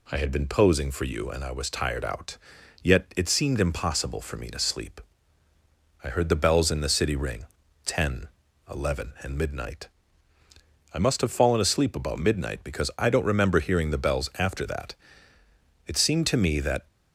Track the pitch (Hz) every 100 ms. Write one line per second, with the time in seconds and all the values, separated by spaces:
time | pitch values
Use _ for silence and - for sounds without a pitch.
0 | - 76 71 71 69 - 101 76 69 67
1 | 65 55 - 65 65 62 - - 64 62
2 | 52 - - - - - - - 85 92
3 | - - 87 - 143 120 90 - 85 -
4 | 65 55 - 55 58 - - - 55 -
5 | - _ _ _ _ _ _ _ _ _
6 | 69 90 80 76 82 82 80 76 71 -
7 | 78 71 67 53 - _ _ _ - -
8 | 76 64 - _ _ _ - 67 71 69
9 | - - 67 69 76 65 53 62 - _
10 | _ _ _ _ _ - _ _ _ 73
11 | 117 - 120 - 120 117 98 - 139 -
12 | 67 60 87 107 60 52 - - 73 -
13 | 117 127 - 104 98 87 76 87 78 69
14 | 71 65 69 - 95 - - 50 - -
15 | - - - _ _ _ _ _ - -
16 | - 156 156 135 87 73 71 67 _ _
17 | _